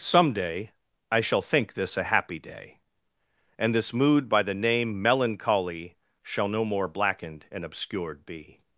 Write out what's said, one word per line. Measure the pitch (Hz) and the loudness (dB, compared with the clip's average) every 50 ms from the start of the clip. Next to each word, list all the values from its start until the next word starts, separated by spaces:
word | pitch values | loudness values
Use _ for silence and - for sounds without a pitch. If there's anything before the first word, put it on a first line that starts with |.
| - | 0
Some | - - 175 175 147 110 | 6 6 6 6 6 2
day | 101 90 82 82 92 107 - _ _ _ _ _ _ _ _ | -2 -4 -4 -4 -6 -8 -10 _ _ _ _ _ _ _ _
I | 113 113 | 0 0
shall | 110 - 123 101 - | 2 2 0 0 2
think | - - 147 110 - - | 2 2 2 2 0 -4
this | - 95 - - | -4 -4 -2 -2
a | 95 | -4
happy | 90 98 110 101 - - 87 80 | 0 2 2 2 2 0 -12 -12
day, | - 78 - 50 50 - - _ _ _ _ _ _ _ _ _ _ _ _ _ _ _ _ | -12 -14 -16 -16 -16 -18 -20 _ _ _ _ _ _ _ _ _ _ _ _ _ _ _ _
And | - 113 117 113 | -2 -2 0 2
this | 113 110 - - | 0 0 0 0
mood | 120 139 147 147 147 135 | 2 4 4 4 2 2
by | 107 107 104 | 2 2 2
the | 101 98 98 | 2 2 -2
name | 98 107 117 117 120 120 113 104 98 | 0 0 2 2 2 0 -2 -4 0
melancholy | 98 117 127 135 127 117 107 95 - 120 107 98 92 90 85 82 82 87 _ _ _ _ _ _ _ | 2 2 4 4 2 -2 -2 -2 0 2 2 2 2 -2 -6 -8 -12 -14 _ _ _ _ _ _ _
Shall | - - - 104 | -6 -2 -2 -2
no | 101 104 110 113 | 0 0 -2 -2
more | 107 104 98 95 | -2 0 -2 -2
blackened | 87 - 98 101 98 95 - - 82 78 73 - _ | -4 -2 0 0 0 0 -2 -8 -12 -12 -14 -16 _
and | - 95 85 | -10 -10 -10
obscured | 80 - - - _ - 95 87 80 76 73 _ | -10 -10 -10 -10 _ -6 -6 -6 -6 -10 -12 _
be. | - 85 80 76 73 67 _ _ _ _ | -14 -14 -14 -14 -18 -20 _ _ _ _